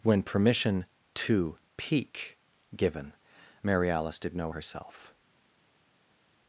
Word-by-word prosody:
When 105 -4 +5
permission 100 -3 +3 0.3
to 90 -8 +2 0.2
"peek" - - -2 0.4
given, 70 +2 -1 0.5
Mary 90 -3 +3
Alice 80 -1 -1
did - - -6
know 80 -2 -4
herself. 75 -1 -3
90 Hz, 95 wpm, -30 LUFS, 80-100 Hz, 0.5 s, When